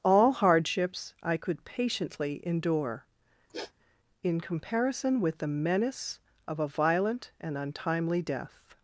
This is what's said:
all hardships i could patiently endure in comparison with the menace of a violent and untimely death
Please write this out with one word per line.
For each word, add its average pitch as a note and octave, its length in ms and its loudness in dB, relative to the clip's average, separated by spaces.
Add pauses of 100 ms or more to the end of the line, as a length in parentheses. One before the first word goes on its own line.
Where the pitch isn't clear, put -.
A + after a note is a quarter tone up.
all G3+ 280 6
hardships F3+ 880 2
i E3 160 -2
could D#3+ 260 -4
patiently D#3 800 -4
endure D#3 600 -2 (1160)
in E3+ 200 0
comparison B3 800 0
with D#3+ 160 0
the D3 100 -4
menace F3 720 -2 (260)
of D#3 140 -6
a D3+ 80 0
violent F3 720 0
and D3+ 180 -4
untimely E3 640 -2
death C3+ 440 -6 (180)